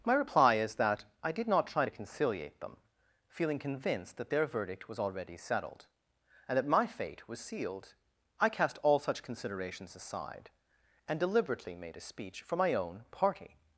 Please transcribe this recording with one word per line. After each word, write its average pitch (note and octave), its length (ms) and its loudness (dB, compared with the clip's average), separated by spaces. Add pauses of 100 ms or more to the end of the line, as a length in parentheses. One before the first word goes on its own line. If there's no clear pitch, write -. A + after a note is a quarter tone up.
My A#3 100 4
reply D3+ 420 6
is A2 200 0
that G#2+ 300 2 (160)
I D#3+ 100 -4
did A3+ 160 -2
not F#3 200 4
try D3 180 2
to A#2 80 2
conciliate G2 680 -2
them. G#1+ 160 -10 (520)
Feeling D3+ 300 0
convinced C3+ 580 -4
that - 140 -8
their D3 160 2
verdict F#2+ 420 -4
was A2 100 -8
already F#2+ 380 -4
settled, - 500 -4 (600)
and C3 100 0
that C3+ 100 2
my F#3 200 4
fate - 420 -8
was A2+ 120 -8
sealed, G2 540 -8 (440)
I A3 100 4
cast F3 300 0
all D3 220 6
such - 240 -4
considerations F#2+ 720 -6
aside, - 540 -10 (580)
and D#3 100 -2
deliberately F3 560 0
made E2+ 220 -12
a - 40 -12
speech - 420 -12
for - 120 -4
my F3+ 200 2
own F#2 360 -2
party. - 480 -2 (200)